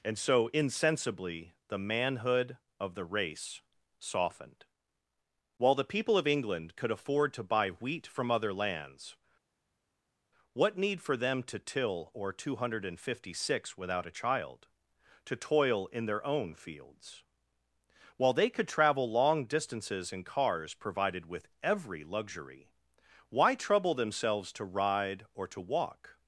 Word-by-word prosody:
And 110 0 -3
so 115 +2 +4
insensibly 110 - 0
the 100 - -4
manhood 125 +4 +1 0.2
of 100 -3 -5
the - - -6
race 90 -4 -3 0.4
softened. - - -4 0.9
While 130 +3 +6
the 140 - +1
people 215 +5 +2
of 175 -5 +2
England 105 - 0
could - - -1
afford 145 0 +1
to 115 - -7
buy 110 -4 +2
wheat 135 - -5
from 125 -3 -3
other 115 -3 +2
lands, 85 -9 -4 1.4
what 210 -2 +3
need 195 -2 0
for - - +1
them 130 +1 +1
to - - -7
till - - -3
or 100 -1 -5
two 140 +4 -5
hundred 110 -7 -4
fifty - - -4
six - - -1
Without 90 -1 -3
a 85 - -11
Child - - -2 0.6
to - - -3
toil 130 -10 +3
in 115 -1 -5
their 105 0 -2
own 140 - -1
fields? 80 -2 -16 0.9
While 130 0 +5
they 220 - +5
could 230 -2 -1
travel 145 -6 +5
long 140 +5 +4
distances 115 - -3
in 95 -1 -8
cars - - 0
provided 90 -3 -2
with 90 +1 -10 0.2
every 180 - -1
luxury, 80 -8 -8 0.6
why 260 - +6
trouble 200 - +3
themselves 105 -4 -1
to - - -8
ride 100 0 0
or - - -6
to - - -11
walk - - -4
115 Hz, 140 wpm, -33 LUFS, 95-140 Hz, 1.4 s, While